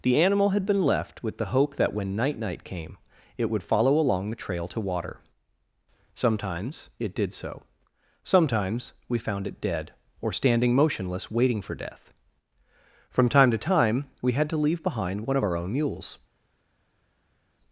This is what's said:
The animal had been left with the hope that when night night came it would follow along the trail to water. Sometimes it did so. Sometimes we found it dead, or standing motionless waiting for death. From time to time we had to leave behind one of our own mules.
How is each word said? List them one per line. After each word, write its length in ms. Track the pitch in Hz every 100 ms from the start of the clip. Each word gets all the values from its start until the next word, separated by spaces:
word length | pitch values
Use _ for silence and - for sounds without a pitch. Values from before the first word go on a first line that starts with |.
The 160 | 127 127
animal 300 | 185 202 202
had 160 | 202
been 180 | 196 202
left 380 | 156 85 - -
with 160 | 113 -
the 100 | 98
hope 280 | 127 143
that 180 | - 104
when 220 | 104 98
night 220 | 101 131 -
night 260 | 107 -
came 340 | - 92 80 - _ - - -
it 120 | 113
would 140 | 107
follow 360 | - 107 127 147
along 320 | 151 92 101
the 40 |
trail 320 | 113 - 87 85
to 120 | -
water. 400 | 101 90 - - _ _ _ _ _ _ _ _ _
Sometimes 720 | - 120 107 101 85 107 - - _
it 160 | 107
did 180 | - 95
so. 300 | - 80 - - _ _ _ _ _
Sometimes 680 | - 185 160 113 95 117 - _ _
we 100 | 120
found 300 | - 98 98
it 140 | 95
dead, 320 | 101 85 78 - _ _
or 120 | 110
standing 420 | - 127 120 120
motionless 560 | 123 151 - 92 92 -
waiting 320 | 113 127 110
for 140 | - 76
death. 360 | - - _ _ _ _ _ _ _ _ _ _ _
From 200 | - 123
time 220 | 143 127
to 60 | 113
time 520 | - 180 113 117 143 _
we 100 | 123
had 160 | 120 151
to 80 | 156
leave 260 | 151 170
behind 420 | - 120 90 101 113
one 100 | 139
of 100 |
our 140 | 104 85
own 160 | 87
mules. 460 | 123 147 90 - - _ _ _ _ _ _ _ _ _ _ _ _ _ _ _